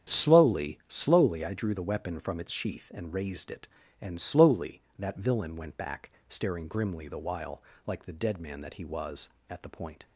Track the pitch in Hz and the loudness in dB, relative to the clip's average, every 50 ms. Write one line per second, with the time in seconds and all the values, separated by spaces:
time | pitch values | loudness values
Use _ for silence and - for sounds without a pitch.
0 | _ - - - - 147 160 170 165 123 98 78 73 73 71 _ _ _ - - | _ 4 4 4 8 8 8 8 8 6 2 0 -4 -6 -8 _ _ _ 4 4
1 | - 143 165 180 156 107 85 80 80 82 98 - - 107 101 92 87 92 104 104 | 6 6 6 6 4 4 2 -2 -6 -6 -6 -4 -2 -2 -2 -2 -2 -4 -4 -4
2 | _ 90 85 78 - - 87 85 85 - - - - 110 - - - - - - | _ -6 -8 -6 -6 -6 -6 -6 -4 -4 -4 -2 -2 -4 -6 -6 -14 -16 -12 -12
3 | 87 80 82 95 98 98 92 78 - - - - - _ _ _ _ _ _ _ | -10 -6 -6 -4 -4 -4 -6 -6 -8 -8 -10 -14 -14 _ _ _ _ _ _ _
4 | - 95 87 85 - - - 147 165 160 123 87 73 - - _ _ _ _ - | -10 -8 -2 2 2 4 8 8 8 8 8 2 -2 -10 -10 _ _ _ _ -6
5 | 98 95 - 92 95 127 127 113 90 80 82 82 82 78 - - 87 78 71 - | -6 -6 -6 -4 -2 -2 -2 0 -2 -6 -8 -10 -10 -10 -10 -10 -8 -8 -8 -10
6 | - - _ _ _ _ - - - 98 87 85 80 80 - 110 110 101 87 80 | -12 -20 _ _ _ _ -4 -2 -2 -2 -4 -6 -8 -6 -4 -2 -2 -2 -4 -8
7 | 78 71 80 78 76 87 90 85 80 73 71 - _ - - _ _ - 95 - | -10 -10 -10 -8 -6 -6 -6 -6 -8 -10 -10 -14 _ -20 -20 _ _ -8 -8 -8
8 | - - 80 80 113 110 101 87 82 76 71 71 71 - - - 85 78 78 80 | -8 -14 -10 -4 -4 -4 -4 -4 -8 -10 -10 -10 -10 -12 -12 -12 -10 -8 -6 -6
9 | 76 76 73 73 - - _ _ _ _ 87 - - 82 - - 95 80 80 _ | -6 -6 -6 -8 -8 -8 _ _ _ _ -14 -14 -14 -16 -12 -10 -12 -12 -12 _
10 | - _ _ | -20 _ _